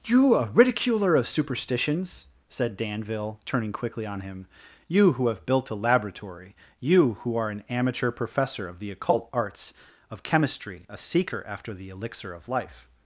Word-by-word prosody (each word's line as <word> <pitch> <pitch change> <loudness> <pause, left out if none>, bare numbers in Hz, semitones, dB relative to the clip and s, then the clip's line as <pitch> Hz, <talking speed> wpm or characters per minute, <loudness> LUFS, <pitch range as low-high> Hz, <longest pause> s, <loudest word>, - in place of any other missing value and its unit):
"You 255 +2 +6
a - - +2
ridiculer 230 -6 +5
of 120 - +3
superstitions?" 150 - -1 0.2
said 120 -5 -3
Danville, 110 0 -5
turning 115 -5 -2
quickly 115 +1 -6
on 100 -2 -7
him. 95 -1 -12 0.4
"You, 190 0 +6
who 125 -1 0
have 110 -4 -3
built 130 0 +1
a 110 - -4
laboratory; 100 -4 -1 0.2
you, 135 - +4
who 120 -1 -2
are 110 -2 -1
an 105 0 -9
amateur 125 0 0
professor 120 -2 -2
of 85 0 -14
the 105 - -8
occult 100 - 0
arts - - -4 0.3
of - - -13
chemistry - - 0
a - - -13
seeker 175 +2 -1
after 105 +1 -9
the 95 +1 -14
Elixir 100 0 -9
of 85 - -17
Life. - - -5
115 Hz, 165 wpm, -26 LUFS, 105-135 Hz, 0.4 s, You